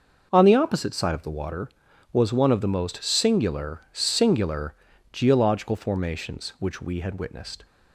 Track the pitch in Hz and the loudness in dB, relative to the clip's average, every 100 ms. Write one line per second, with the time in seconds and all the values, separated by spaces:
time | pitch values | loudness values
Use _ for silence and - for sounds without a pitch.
0 | _ _ _ 185 196 233 320 175 101 - | _ _ _ 6 8 6 2 -2 -4 -4
1 | 90 78 82 76 76 82 120 _ _ _ | -4 -4 -6 -8 -8 -8 -10 _ _ _
2 | _ 123 110 120 139 110 101 95 87 - | _ 0 2 2 2 2 0 -2 -4 -8
3 | - - 226 220 101 71 73 78 _ - | -4 0 2 2 0 -4 -8 -12 _ -6
4 | - - 226 139 90 76 76 _ _ _ | -4 2 2 2 0 -4 -8 _ _ _
5 | _ - 123 135 110 107 - 110 - 95 | _ 0 2 4 4 0 -4 -6 -4 -4
6 | 87 82 - 80 - - 95 - 90 87 | -4 -6 -10 -12 -14 -8 -8 -6 -8 -6
7 | 92 95 87 - - - - _ _ | -8 -8 -10 -10 -16 -16 -20 _ _